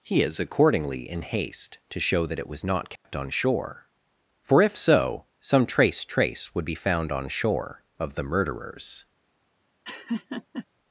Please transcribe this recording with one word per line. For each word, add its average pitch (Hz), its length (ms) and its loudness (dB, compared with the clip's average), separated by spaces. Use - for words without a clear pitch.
He 156 200 2
is 78 160 -2
accordingly 82 680 2
in - 140 -6
haste - 560 -4
to - 100 -6
show 85 260 2
that 80 140 -4
it - 80 -8
was 76 160 -8
not 92 260 -2
kept - 260 -16
on 67 140 -4
shore; - 580 -2
for, 147 220 6
if 208 120 2
so, 65 500 2
'some 131 280 4
trace - 380 2
trace - 500 -2
would 85 100 -2
be 80 80 -4
found 82 380 0
on 67 180 -4
shore - 540 -2
of 76 160 -4
the 78 80 -4
murderers. 69 840 -4